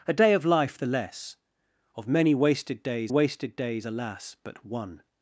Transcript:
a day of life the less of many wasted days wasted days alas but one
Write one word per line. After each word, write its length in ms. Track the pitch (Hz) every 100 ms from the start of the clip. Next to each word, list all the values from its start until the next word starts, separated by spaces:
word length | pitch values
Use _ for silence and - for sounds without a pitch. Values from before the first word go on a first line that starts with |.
| -
a 60 |
day 200 | 156 220
of 120 | 202
life 340 | 156 165 135 -
the 80 | 127
less 480 | 127 95 - - - _ _ _ _ _
of 140 | - 113
many 260 | 156 156
wasted 480 | 139 147 143 - 123
days 320 | 131 117 110
wasted 480 | 139 147 - 131
days 320 | - 123 113
alas 520 | 113 113 117 98 - -
but 220 | - -
one 380 | 107 117 101 80 _ _